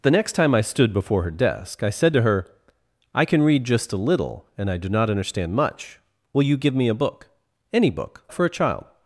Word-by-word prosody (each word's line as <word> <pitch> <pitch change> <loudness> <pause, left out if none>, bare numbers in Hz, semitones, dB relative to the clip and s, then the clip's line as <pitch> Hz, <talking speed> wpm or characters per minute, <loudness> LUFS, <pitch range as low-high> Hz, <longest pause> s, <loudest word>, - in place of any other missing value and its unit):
The 135 - +5
next 210 +5 +3
time 160 -8 +3
I 110 - +4
stood 110 +1 +1
before 100 0 0
her 85 - -5
desk 80 - -2
I 105 - 0
said 165 +7 +2
to 130 - +4
her, 100 -5 +1 0.6
"I 150 +4 +3
can 160 -2 +3
read 150 -4 +4
just 120 -1 -1
a 100 - -2
little - - -2
and 100 -1 -4
I 90 - -3
do 95 - -7
not 110 +2 +1
understand 95 -3 -3
much. - - -3 0.3
Will 140 - +3
you 145 +1 +2
give 145 0 0
me 130 -2 +2
a 110 - +1
book? - - -4 0.5
any - - +4
book, - - -11
for - - 0
a - - +1
child." - - -2
115 Hz, 230 wpm, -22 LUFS, 100-140 Hz, 0.6 s, The